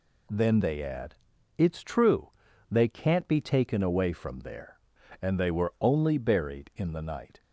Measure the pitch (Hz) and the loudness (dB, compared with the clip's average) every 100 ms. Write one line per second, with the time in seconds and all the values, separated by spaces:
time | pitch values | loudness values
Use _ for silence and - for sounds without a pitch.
0 | _ _ _ 104 113 110 90 76 71 65 | _ _ _ 0 4 4 2 -2 -6 -8
1 | 64 _ _ _ _ - 170 - - - | -12 _ _ _ _ 0 0 0 -4 2
2 | 233 135 - _ _ _ _ 117 120 - | 2 2 -4 _ _ _ _ 2 2 0
3 | 151 175 - 156 - 135 123 104 95 90 | 0 0 0 -2 0 0 0 0 0 0
4 | 92 85 - 64 62 57 - - _ _ | 0 -2 -10 -10 -12 -14 -16 -20 _ _
5 | - - 95 92 90 85 87 _ 117 151 | -20 -6 -2 0 0 2 -2 _ 2 2
6 | 156 151 113 98 73 71 69 - 90 80 | 2 0 2 2 0 -8 -14 -6 -6 -4
7 | 80 71 60 - _ | -6 -8 -12 -20 _